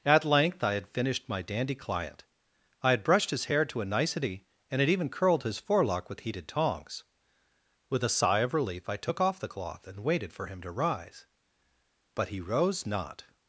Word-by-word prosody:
"At 155 +2 +7
length 150 +5 +4
I 100 - +3
had 100 -1 -3
finished 125 +3 -2
my 95 -3 -2
dandy 120 +10 -3
client. - - -6 0.6
I 130 - +5
had 125 - +3
brushed 185 +5 +5
his 140 -4 -1
hair 150 +1 +3
to 125 -5 -5
a - - -4
nicety 105 - -1 0.3
and 130 - -1
had 140 +2 +5
even 175 -5 +2
curled 175 -4 +3
his 110 -3 -3
forelock 175 - +1
with - - -10
heated 95 -8 -7
tongs. - - -2 0.9
With - - -1
a - - +2
sigh 105 - +4
of 125 +2 0
relief 95 - -2
I 105 - -2
took 165 - -4
off 190 0 +2
the - - -5
cloth 90 -3 -10
and 100 +2 -13
waited 165 +3 0
for 95 - -8
him 95 0 -12
to 90 -1 -9
rise. - - -3 0.9
But - - -1
he 100 -2 -7
rose 165 - 0
not. 105 -4 -5
125 Hz, 200 wpm, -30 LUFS, 100-155 Hz, 0.9 s, At